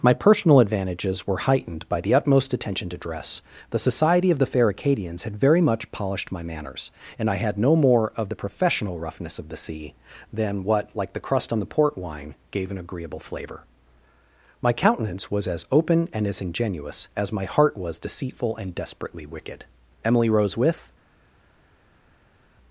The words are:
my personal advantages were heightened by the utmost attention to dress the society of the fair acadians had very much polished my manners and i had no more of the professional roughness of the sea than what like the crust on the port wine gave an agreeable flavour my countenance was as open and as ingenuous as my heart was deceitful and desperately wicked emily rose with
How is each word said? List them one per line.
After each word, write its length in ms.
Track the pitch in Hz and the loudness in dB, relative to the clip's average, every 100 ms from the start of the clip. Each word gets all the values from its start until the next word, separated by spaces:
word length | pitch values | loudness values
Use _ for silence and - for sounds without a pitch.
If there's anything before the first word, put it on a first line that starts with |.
my 100 | 123 | 4
personal 460 | 127 202 214 170 139 | 6 6 6 8 6
advantages 680 | 104 104 92 87 98 92 - | 6 2 -2 -2 -2 -4 -2
were 180 | 95 | -2
heightened 420 | - 135 - 80 - | 2 0 0 -10 -4
by 140 | 87 | -4
the 140 | 95 | 2
utmost 400 | 131 151 139 - | 2 4 2 2
attention 340 | - - 95 90 | -4 -4 -6 -6
to 80 | 85 | -8
dress 460 | 85 80 - - _ - - | -8 -6 -4 -6 _ -20 -4
the 80 | 113 | 2
society 540 | 127 - 156 180 185 | 4 4 4 4 2
of 80 | 147 | 2
the 80 | 135 | 2
fair 200 | 127 113 | 4 2
acadians 580 | 95 143 127 90 85 | 2 0 0 -2 -6
had 100 | - | -8
very 260 | 101 135 170 | 2 4 6
much 300 | 160 113 - | 4 0 -4
polished 400 | - 98 95 - | -6 -4 -4 -6
my 100 | 90 | -8
manners 500 | 85 80 71 64 - _ - - | -6 -8 -10 -10 -12 _ -20 -4
and 100 | 110 | -2
i 60 | |
had 200 | 98 110 | 0 -2
no 200 | 101 123 | 2 2
more 360 | 160 139 123 110 | 4 6 4 2
of 140 | - 101 | -4 -6
the 60 | |
professional 640 | 104 - - 180 - 101 87 | -6 -8 -2 -2 0 -4 -6
roughness 400 | 82 - 82 - | -8 -8 -8 -6
of 120 | 78 | -8
the 80 | 80 | -6
sea 360 | - 78 76 _ - - - | -6 -6 -12 _ -20 -20 -10
than 320 | 107 107 101 | -2 -2 -2
what 320 | 92 107 - 107 | 0 0 0 -6
like 160 | 98 | -6
the 80 | - | -8
crust 320 | - 131 - | -2 -2 0
on 80 | 113 | -2
the 60 | 95 | 0
port 320 | - 147 - | 0 0 -2
wine 360 | 87 76 73 - _ | -8 -8 -12 -16 _
gave 200 | 101 92 | -6 -6
an 80 | 95 | -8
agreeable 420 | 85 90 80 78 | -8 -10 -10 -12
flavour 460 | - 69 69 - - _ _ _ _ _ _ _ _ _ | -10 -10 -10 -14 -18 _ _ _ _ _ _ _ _ _
my 100 | 123 | -2
countenance 580 | 120 202 233 107 92 - | 2 2 2 -4 -6 -4
was 160 | 101 98 | -2 -2
as 200 | 85 - | -4 2
open 380 | 139 165 165 165 | 2 4 0 0
and 120 | 107 101 | -2 -2
as 140 | 98 | -2
ingenuous 720 | 92 82 113 85 71 - - | -6 -2 -4 -4 -6 -8 -6
as 160 | - 101 | -6 -4
my 140 | 101 | -4
heart 320 | 95 - 151 - | 0 4 2 2
was 220 | 87 82 | -8 -6
deceitful 580 | 95 - 131 - 117 110 | -2 -2 -2 -4 -6 -4
and 180 | 95 | -6
desperately 520 | 87 87 - - 85 76 | -4 -6 -6 -10 -10 -12
wicked 400 | 80 - 71 - _ _ _ | -12 -12 -16 -18 _ _ _
emily 280 | 113 120 117 | 0 2 4
rose 260 | 107 104 - | 4 2 2
with 340 | 139 - - _ _ _ _ _ _ _ _ _ _ _ _ _ _ _ _ _ _ | 0 0 -12 _ _ _ _ _ _ _ _ _ _ _ _ _ _ _ _ _ _